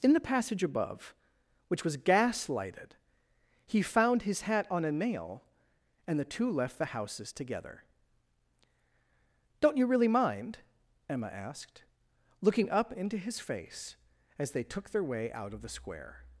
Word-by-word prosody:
In 265 +3 +9
the 325 - +6
passage 245 - 0
above, 180 - -3 0.5
which - - -1
was 160 -3 -1
gas 210 - +5
lighted, - - -6 0.7
he 215 - +3
found 230 +3 +4
his 200 -2 -1
hat 210 0 +1
on 175 -2 0
a 155 - 0
nail, 205 +11 -3 0.6
and 160 -3 +1
the 140 - -1
two 240 - -1
left 125 - -1
the - - 0
houses 105 -2 -7
together. - - -9 1.8
'Don't 300 -2 +5
you 255 - +6
really 250 -2 +5
mind?' 230 -1 +2 0.5
Emma 125 -7 -4
asked, 95 0 -12 0.6
looking 215 +1 +4
up 220 +4 +2
into 205 0 -3
his 225 +4 -5
face - - -8 0.4
as 145 - -2
they 125 - -2
took 200 +12 -9
their 210 -3 0
way 115 -5 -3
out 100 +2 -8
of 110 - -11
the 115 - -12
square. 65 - -11
200 Hz, 155 wpm, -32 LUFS, 140-235 Hz, 1.8 s, In